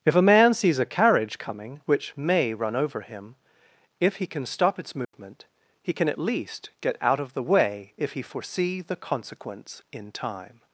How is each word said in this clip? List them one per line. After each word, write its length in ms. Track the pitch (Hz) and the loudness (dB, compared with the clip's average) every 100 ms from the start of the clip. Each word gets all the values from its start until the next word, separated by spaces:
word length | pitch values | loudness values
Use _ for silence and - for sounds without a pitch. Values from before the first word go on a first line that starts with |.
If 120 | - | 4
a 60 | 165 | 6
man 320 | 185 208 233 | 8 8 8
sees 260 | 233 190 135 | 6 2 2
a 60 | |
carriage 520 | 123 - 226 151 110 - | 0 4 4 4 0 -8
coming 440 | - 104 110 143 | -10 -10 -12 -10
which 280 | - 143 - - | 0 0 0 -6
may 380 | 151 180 123 | 0 0 0
run 200 | 110 110 | -2 -2
over 280 | 120 147 110 | -2 -2 -4
him, 340 | 101 107 101 127 _ _ _ _ _ _ | -10 -14 -14 -20 _ _ _ _ _ _
if 160 | 180 - | 0 0
he 100 | 190 | -6
can 200 | 151 127 | -6 -8
stop 340 | - 185 190 | 0 0 0
its 160 | 147 139 | -10 -8
movement, 480 | 123 - 98 - - _ _ _ | -10 -10 -20 -20 -20 _ _ _
he 100 | - | -8
can 160 | - 160 | 0 -2
at 100 | 143 | 0
least 520 | 175 220 101 - - _ | -4 -4 -8 -14 -18 _
get 160 | 143 - | -6 0
out 180 | 120 139 | 0 0
of 140 | 135 | -2
the 80 | - | -8
way 500 | 123 190 110 104 98 - | 2 2 2 -2 -14 -6
if 160 | 147 | -6
he 80 | 139 | -6
foresee 580 | 117 131 - - 180 185 | -8 -10 -8 -4 -4 -4
the 160 | 175 180 | -8 -10
consequence 840 | - 135 - - 113 101 - - _ | -4 -6 -6 -12 -12 -12 -14 -20 _
in 200 | 120 104 | -14 -12
time. 480 | - 123 98 98 117 _ | -8 -8 -8 -14 -20 _